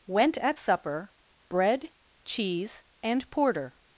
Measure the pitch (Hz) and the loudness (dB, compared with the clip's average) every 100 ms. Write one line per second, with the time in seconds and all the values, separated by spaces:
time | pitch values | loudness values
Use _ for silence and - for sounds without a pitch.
0 | - 196 285 311 254 302 - 180 156 151 | 0 2 4 2 -2 -2 0 0 0 -8
1 | 196 _ _ _ _ 180 190 262 320 _ | -8 _ _ _ _ 2 2 2 -4 _
2 | _ _ - - 196 175 202 - _ _ | _ _ -6 -4 -2 -2 -6 -10 _ _
3 | 220 247 - - 277 165 131 _ _ | -2 -2 -2 0 0 0 -6 _ _